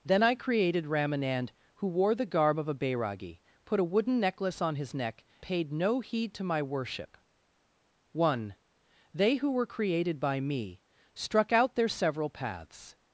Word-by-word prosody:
Then 190 +3 +5
I 230 +1 +7
created 200 - +1
Ramanand 140 -4 -1 0.2
Who 200 - -3
wore 190 +4 +3
the 255 +1 -1
garb 155 -6 +3
of 155 -1 -3
a 155 - -1
Bairagi, 105 - -4 0.3
Put 210 -2 0
a 180 -3 +2
wooden 225 +6 +2
necklace 190 -2 -1
on 165 -3 0
his 140 -2 -7
neck, 115 -4 -5
Paid 170 -5 -3
no 195 +11 +1
heed 230 -2 -4
to 195 - -7
My 165 -4 0
worship. 135 -4 -6 1.0
One 130 - +1 0.6
They 215 +8 +4
who 285 +1 0
were 250 -1 +1
created 175 -7 -1
by 140 -2 0
Me 120 -10 -5 0.3
Struck 215 -1 +1
out 240 +2 +5
their 230 -1 +3
several 155 -7 0
paths. 95 - -10
165 Hz, 165 wpm, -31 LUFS, 135-210 Hz, 1.0 s, I